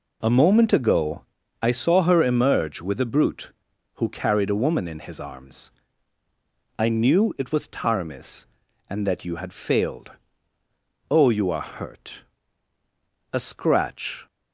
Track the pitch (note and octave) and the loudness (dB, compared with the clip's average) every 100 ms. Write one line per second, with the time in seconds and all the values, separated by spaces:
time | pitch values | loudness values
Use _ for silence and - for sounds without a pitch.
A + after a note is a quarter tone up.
0 | _ _ A2+ B2 E3 G#3+ A3+ D#3 A2+ F2+ | _ _ 2 4 6 6 4 4 4 2
1 | D2+ D#2 _ _ _ _ A#2 B2 - F3+ | 0 -6 _ _ _ _ -2 0 2 2
2 | E3+ F3 B2+ B2 B2+ A#2 D#2+ - F2+ G2+ | 4 4 4 2 2 2 0 -6 -4 -2
3 | B2 C3+ B2 - - _ _ _ _ - | 0 2 0 -2 -18 _ _ _ _ -4
4 | A2+ - A#2 G#2+ G2+ G#2 C3+ D#3+ F2 D#2 | -4 -2 0 0 0 0 0 -2 -4 -8
5 | - D#2+ D2 C2 C2+ - - _ _ _ | -10 -10 -10 -12 -14 -14 -14 _ _ _
6 | _ _ _ _ _ _ _ - A2+ A2+ | _ _ _ _ _ _ _ -2 0 2
7 | A#2+ E3+ A3 - C3 D3+ - - A#2+ G#2+ | 2 4 2 -2 -2 -4 -4 -4 -2 -2
8 | E2 C2+ - - - _ _ _ _ G#2 | -4 -10 -12 -14 -14 _ _ _ _ -4
9 | G2 F#2 F2 E2+ F#2 - - B2+ F2 B1+ | -2 -2 -4 -8 -8 -12 -2 0 0 -6
10 | - - _ _ _ _ _ _ _ _ | -18 -20 _ _ _ _ _ _ _ _
11 | _ D#3 C3+ G#2+ F#2 D#2 - - C#2 A1 | _ 4 4 4 0 -2 -6 -10 -12 -12
12 | - - _ _ _ _ _ _ _ _ | -20 -20 _ _ _ _ _ _ _ _
13 | _ _ _ B2+ - - D#3+ A#2+ C#2+ - | _ _ _ -4 -4 -2 2 2 0 -6
14 | - - - _ _ | -12 -12 -18 _ _